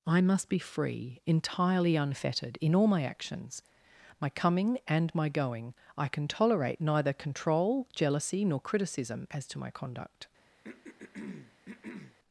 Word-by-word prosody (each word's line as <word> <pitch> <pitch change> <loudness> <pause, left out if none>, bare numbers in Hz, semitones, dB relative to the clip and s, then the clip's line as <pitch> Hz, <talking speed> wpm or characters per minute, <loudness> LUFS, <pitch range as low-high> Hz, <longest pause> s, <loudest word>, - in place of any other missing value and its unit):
I 170 +2 +5
must 185 0 +3
be 185 - +1
free, 125 -5 -5
entirely 175 +1 +3
unfettered, 135 -5 -2
in 160 0 +2
all 205 +4 +7
my 190 -8 +4
actions 125 - -8 0.6
my 145 - -2
coming 185 - +2
and 160 +1 +2
my 155 -2 +1
going; 125 -5 -3 0.2
I 145 - 0
can 145 +2 -4
tolerate 220 +3 +2
neither 150 -3 +2
control, 165 - 0
jealousy, 155 +6 0
nor 150 -8 +1
criticism 145 - -3
as 145 -4 -7
to - - -9
my 65 -2 -8
conduct. 60 - -12
155 Hz, 130 wpm, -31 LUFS, 140-185 Hz, 0.6 s, all